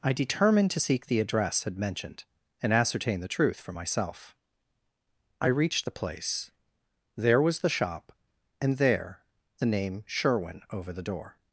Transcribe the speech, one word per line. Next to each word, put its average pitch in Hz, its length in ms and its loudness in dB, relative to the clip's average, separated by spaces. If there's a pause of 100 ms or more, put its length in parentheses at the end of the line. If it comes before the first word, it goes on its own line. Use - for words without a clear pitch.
I 135 100 2
determined 202 580 4
to - 80 -4
seek - 280 0
the 113 140 2
address 104 440 0
had 92 140 -6
mentioned, 95 460 -6 (380)
and 110 100 0
ascertain 113 480 2
the 90 80 -8
truth 127 320 0
for - 120 -12
myself. 87 680 -6 (1040)
I 131 80 4
reached 147 360 0
the - 60 -4
place: - 600 -8 (680)
there 117 260 4
was 165 180 0
the 170 80 0
shop, 87 440 -4 (480)
and 135 180 2
there 120 460 2 (340)
the - 80 2
name 101 400 0
"Sherwin" 92 640 -2
over 92 220 -8
the 90 100 -8
door. 90 360 -8 (140)